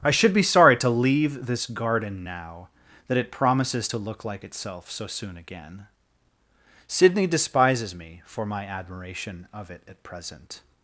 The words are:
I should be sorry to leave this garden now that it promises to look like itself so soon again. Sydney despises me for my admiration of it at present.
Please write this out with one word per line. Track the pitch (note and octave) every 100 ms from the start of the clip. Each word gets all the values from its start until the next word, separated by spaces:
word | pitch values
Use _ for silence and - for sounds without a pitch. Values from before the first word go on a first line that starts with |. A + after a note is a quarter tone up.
I | D3+
should | C#3+ A3+
be | G3+
sorry | F3+ F#3 D#3+ A#2+
to | B2+
leave | A#2 B2+ C#3+ D3+ C#3
this | A#2+ A#2+ -
garden | A2 A2+ A2+ G#2 F#2+
now | F2+ F2 E2 E2+ F2 _ _ - -
that | B2+
it | A#2+
promises | - C3 C3 C3 B2 -
to | A#2
look | G#2 G#2
like | A2+ G2+
itself | G2 - G#2+ F2+ -
so | - G#2
soon | - G#2 F2
again. | E2+ F2+ D2+ F#2+ G2+ _ _ _ _ _ _ _ _ _ -
Sydney | - F#3 F#3+ F#3+
despises | D#3+ - C3 B2+ B2+ G#2+
me | F2 D#2+ E2+ -
for | -
my | G#2 G2+
admiration | G2+ F#2+ F2+ F#2 F#2 F2+ - F2 F#2
of | G#2+ F#2
it | E2+ -
at | F#2+
present. | - F2 E2+ C2+ - - _ _